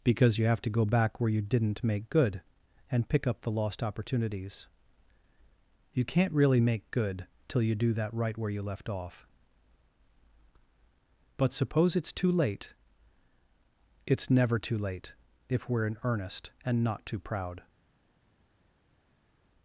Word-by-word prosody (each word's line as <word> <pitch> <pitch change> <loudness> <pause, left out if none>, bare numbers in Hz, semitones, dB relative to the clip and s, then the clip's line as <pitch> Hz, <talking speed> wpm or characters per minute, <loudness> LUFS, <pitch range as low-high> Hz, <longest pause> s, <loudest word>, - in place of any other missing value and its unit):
"Because 120 -2 +5
you 110 - +3
have 115 0 +3
to 120 - -1
go 115 +1 +2
back 110 +1 +2
where 115 - +3
you 110 0 +1
didn't 105 -1 0
make 110 -1 -1
good 110 - +3 0.5
and 120 -2 0
pick 145 -2 +1
up 120 - -1
the 115 - -3
lost 105 -1 -2
opportunities. 105 -2 -4 1.3
You 125 - +1
can't 175 +10 +2
really 140 -4 +6
make 115 -3 +1
good 95 -6 -2 0.2
till 125 - +1
you 110 0 +1
do 115 +1 +2
that 110 0 -3
right 115 -1 -2
where 110 -2 -3
you 105 0 -4
left 100 +1 -8
off." 90 -4 -8 2.1
"But 135 -1 +2
suppose 155 +6 +3
it's 165 - -3
too 180 0 +2
late?" 150 - 0 1.3
"It's 135 - +2
never 125 -2 +5
too 110 +2 -3
late 95 -4 -6 0.4
if 125 - -2
we're 115 -3 0
in 110 0 -4
earnest 115 -7 -3
and 120 -2 +1
not 110 -3 -2
too 110 - -5
proud." 90 -3 -7
115 Hz, 145 wpm, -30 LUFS, 105-125 Hz, 2.1 s, really